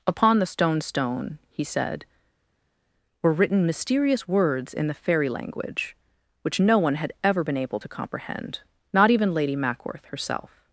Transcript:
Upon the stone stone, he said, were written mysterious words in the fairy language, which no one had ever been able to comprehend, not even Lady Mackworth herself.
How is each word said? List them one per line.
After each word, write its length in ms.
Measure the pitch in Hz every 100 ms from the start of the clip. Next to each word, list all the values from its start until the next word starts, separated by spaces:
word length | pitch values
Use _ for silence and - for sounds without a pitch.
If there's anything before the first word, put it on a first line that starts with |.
| -
Upon 320 | - 220 220
the 80 | 185
stone 340 | - 170 156
stone, 560 | - 147 127 127 139 151 _
he 120 | -
said, 420 | 147 135 131 - - _ _ _ _ _ _ _ _ _ _ _
were 120 | 165
written 340 | 156 202 196 170
mysterious 640 | 160 - 269 285 262 -
words 440 | 196 170 131 127
in 140 | - 151
the 60 |
fairy 360 | 143 - 160 139
language, 680 | 117 - - - - - - _ _ _ _
which 180 | - -
no 200 | 196 220
one 160 | 156
had 160 | 147 160 -
ever 220 | 196 190
been 160 | 151 139
able 220 | 131 107
to 100 | -
comprehend, 720 | - 127 - - - - - _ _ _
not 160 | 190 214
even 240 | 233 202
Lady 220 | 160 143
Mackworth 520 | 139 131 - - 147 -
herself. 580 | - - - - _ _